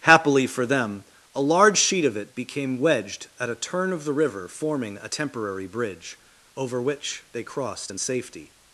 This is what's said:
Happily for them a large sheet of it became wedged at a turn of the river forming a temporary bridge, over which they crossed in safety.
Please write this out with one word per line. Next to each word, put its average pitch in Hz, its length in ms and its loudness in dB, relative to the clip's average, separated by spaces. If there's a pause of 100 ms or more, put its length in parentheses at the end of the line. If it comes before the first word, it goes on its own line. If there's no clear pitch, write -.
Happily 147 460 6
for 127 180 -2
them 113 380 0 (300)
a 139 80 -4
large 175 360 6
sheet 180 280 2
of 110 120 2
it - 180 -10
became 131 440 -6
wedged 123 480 0 (120)
at 123 100 -4
a 117 60 -4
turn 185 380 -4
of 160 100 -8
the 147 100 -4
river 113 340 0
forming 123 540 -4
a 110 60 -14
temporary 107 640 -6
bridge, 98 520 -8 (360)
over 127 260 -4
which 139 520 -6
they 117 100 -8
crossed 110 480 -8
in 101 100 -10
safety. 104 580 -6 (180)